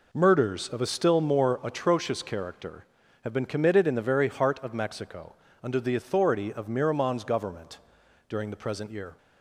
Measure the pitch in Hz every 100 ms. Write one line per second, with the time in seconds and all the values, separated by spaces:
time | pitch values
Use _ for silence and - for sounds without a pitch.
0 | _ 147 185 175 110 90 - 117 123 -
1 | 170 165 151 143 131 123 120 - 175 170
2 | - 123 - 107 90 - 87 80 _ _
3 | _ _ 117 123 127 147 165 190 165 120
4 | 110 135 135 - 131 - 127 113 107 -
5 | 104 90 80 - _ _ 123 127 120 120
6 | - 190 185 107 101 110 107 120 156 147
7 | 131 123 107 113 101 85 82 - _ _
8 | _ _ _ 107 104 101 120 101 104 107
9 | 92 85 _ _